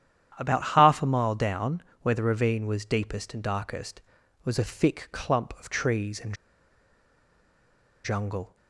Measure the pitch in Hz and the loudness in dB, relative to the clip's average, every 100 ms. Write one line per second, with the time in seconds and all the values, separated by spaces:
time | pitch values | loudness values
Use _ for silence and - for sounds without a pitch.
0 | _ _ _ - 127 131 - 156 151 143 | _ _ _ -8 0 0 2 8 8 8
1 | 139 127 113 107 113 95 113 170 - _ | 0 2 2 0 -2 -2 -4 -4 -10 _
2 | 120 113 113 110 117 113 107 104 104 113 | -2 0 0 2 0 0 -2 -4 0 -2
3 | 107 104 - 117 107 98 98 - - - | -2 -8 -10 -8 -4 -4 -6 -10 -12 -16
4 | _ _ _ _ 135 123 113 - 156 - | _ _ _ _ -4 -2 -4 2 0 0
5 | - - - 127 - - - - 131 113 | -14 -12 0 0 0 -14 -8 -2 0 -2
6 | 104 104 110 101 _ _ _ _ _ _ | -4 -8 -10 -12 _ _ _ _ _ _
7 | _ _ _ _ _ _ _ _ _ _ | _ _ _ _ _ _ _ _ _ _
8 | - 104 104 98 90 _ | -6 -4 -2 -6 -8 _